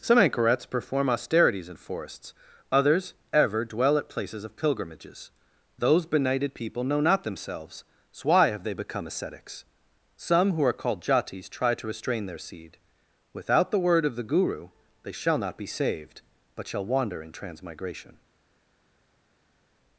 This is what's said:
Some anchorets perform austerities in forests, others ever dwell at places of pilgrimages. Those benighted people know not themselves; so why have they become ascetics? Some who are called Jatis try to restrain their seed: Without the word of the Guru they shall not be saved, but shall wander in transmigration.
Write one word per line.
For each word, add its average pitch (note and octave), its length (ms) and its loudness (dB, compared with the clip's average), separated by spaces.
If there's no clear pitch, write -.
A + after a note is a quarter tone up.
Some A#3+ 140 6
anchorets B2+ 480 4
perform C3+ 460 -2
austerities A#2 580 2
in E2+ 80 -14
forests, - 560 -10
others C#3+ 420 2
ever A#2 340 4
dwell C3 340 2
at - 100 -6
places G#2 340 -6
of G#2+ 140 -12
pilgrimages. G2+ 720 -4
Those D#3+ 300 4
benighted C3+ 480 0
people A#2+ 280 -6
know C#3+ 180 0
not F#3 220 2
themselves; F2+ 600 -8
so - 180 -4
why E3+ 180 6
have G#2+ 160 -4
they G#2 100 -2
become G2+ 320 -6
ascetics? - 580 -12
Some F3+ 360 2
who D#3+ 100 2
are B2 100 4
called G#2+ 300 -4
Jatis A#2+ 440 0
try A#2+ 280 0
to - 100 -12
restrain A2 400 -4
their F2 140 -8
seed: E2 400 -16
Without B2 380 2
the G3+ 100 0
word F3 240 4
of C3+ 120 -2
the A#2 80 -4
Guru G#2+ 460 0
they G2+ 80 -8
shall D#3+ 260 0
not G2 180 -2
be G2+ 120 -10
saved, F2+ 540 -4
but - 120 -8
shall G2+ 180 -4
wander G#2+ 360 -2
in D#2+ 100 -12
transmigration. F2 880 -10